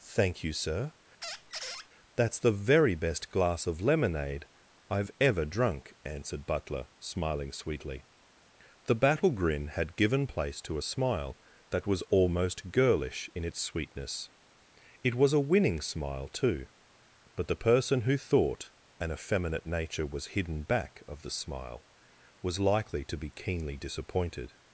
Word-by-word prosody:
"Thank 90 -2 +1
you, 80 - -2
sir. 80 - -2 1.2
That's 120 -2 +2
the 120 - +5
very 120 - +6
best 80 -1 -3
glass 85 -2 +2
of 85 -1 -3
lemonade 80 - +2 0.5
I've 100 +1 0
ever 130 - +5
drunk," 85 - -1
answered 70 -1 -7
Butler, 65 - -4
smiling 70 -3 -4
sweetly. 70 -4 -8 0.8
The 120 - +4
battle 150 - +5
grin 80 - 0
had 80 +2 -3
given 135 +6 +3
place 70 -9 -4
to 80 - -5
a - - -3
smile 120 - -1 0.3
that - - -1
was 95 -3 +1
almost 90 0 +2
girlish 130 0 +3
in 85 - -4
its 85 - -4
sweetness. 70 - -4 0.7
It 125 -1 +3
was 140 +3 +6
a 145 -2 +4
winning 175 - +5
smile, 70 -3 -5
too, 65 - 0 0.7
but - - -2
the - - -3
person 125 +3 +5
who 135 +3 +3
thought - - +2 0.3
an - - -3
effeminate 85 -6 -2
nature 80 -2 -2
was 70 0 -8
hidden 85 -6 -2
back - - -1
of - - -13
the - - -10
smile 65 -2 -6 0.6
was 90 +1 -2
likely 100 -6 +1
to - - -6
be 75 -1 -8
keenly 80 -5 -5
disappointed. 85 -3 -5
85 Hz, 145 wpm, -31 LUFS, 75-115 Hz, 1.2 s, very